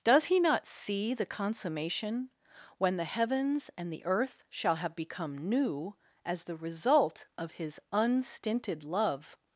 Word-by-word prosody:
Does 280 +6 +8
He 370 +3 +5
not 335 -3 +5
see 205 +4 -2
the 250 - -2
consummation, 210 +4 -2 0.5
when 185 -1 +3
the 170 - -1
heavens 265 - +1
and 175 -1 -5
the 160 - -8
earth 230 +9 0
shall 165 - +1
have 165 0 -4
become 160 -1 -5
new 205 - 0 0.3
as 175 -1 -3
the 170 -2 -7
result 165 - +3
of 165 -1 -7
His 155 -3 -7
unstinted 230 -5 +1
love 160 -3 -1
195 Hz, 145 wpm, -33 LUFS, 165-245 Hz, 0.5 s, Does